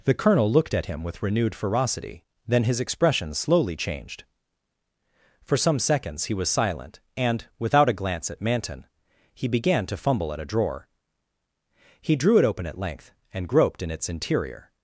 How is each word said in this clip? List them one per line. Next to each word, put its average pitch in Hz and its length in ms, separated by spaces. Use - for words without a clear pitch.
The 135 120
Colonel 131 360
looked 151 220
at 85 140
him 80 160
with 85 180
renewed 107 320
ferocity, 104 720
then 120 160
his 117 160
expression 123 540
slowly 135 420
changed. 71 480
For - 140
some 156 200
seconds 117 480
he - 80
was 92 160
silent, 87 540
and, 117 300
without 131 320
a 110 40
glance 92 380
at 82 100
Manton, 107 440
he - 140
began 120 400
to 98 100
fumble 92 340
at 76 80
a 78 60
drawer. 90 420
He 160 140
drew 185 220
it 147 80
open 95 200
at 80 120
length, 87 340
and 92 140
groped 127 340
in 82 100
its - 160
interior. 82 640